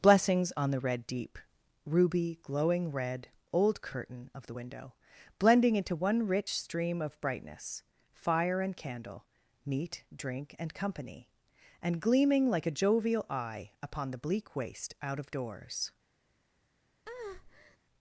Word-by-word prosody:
Blessings 190 -2 +8
on 140 -1 +1
the 135 - +1
red 125 -2 -2
deep, 125 -2 -6 0.5
ruby, 170 +1 +3
glowing 160 +3 +1
red 125 -1 -4 0.3
old 205 +4 +4
curtain 125 -1 -9
of 135 -4 -14
the 115 - -10
window; 125 +2 -11 0.5
blending 235 +3 +8
into 190 -3 0
one 210 +7 +2
rich 195 +1 +1
stream 170 0 -2
of 150 -3 -5
brightness, - - -5 0.3
fire 175 +3 +1
and 190 0 -2
candle, 120 -7 -10 0.4
meat, 145 +5 -4
drink, 135 +1 -6
and 165 -2 -6
company, 175 - -6 0.5
and 170 -1 -1
gleaming 265 +2 +5
like 170 -6 0
a 165 - +1
jovial 220 +6 +3
eye 110 -6 -5
upon 145 -2 -6
the 130 - -7
bleak 170 - -3
waste 130 -4 -5
out 140 0 -4
of 140 - -12
doors! 130 -6 -5
165 Hz, 135 wpm, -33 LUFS, 135-190 Hz, 0.5 s, Blessings